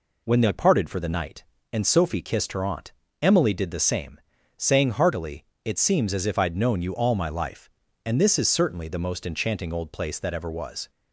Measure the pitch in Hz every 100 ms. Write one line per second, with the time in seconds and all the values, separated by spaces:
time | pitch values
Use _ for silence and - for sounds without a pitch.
0 | _ _ - 123 113 95 180 139 82 92
1 | 82 85 76 - _ _ _ 113 101 165
2 | 180 147 - 110 - 98 98 90 - _
3 | _ _ 160 202 123 92 92 82 - 104
4 | 67 73 _ _ _ _ - 135 135 110
5 | 175 113 80 71 _ _ 113 98 - 185
6 | 107 95 98 104 90 87 120 98 90 90
7 | 120 107 80 80 73 - _ _ _ _
8 | 117 120 208 - 110 - 170 87 80 85
9 | 90 90 87 82 113 104 85 85 80 -
10 | 80 - 92 82 82 82 67 - - _
11 | _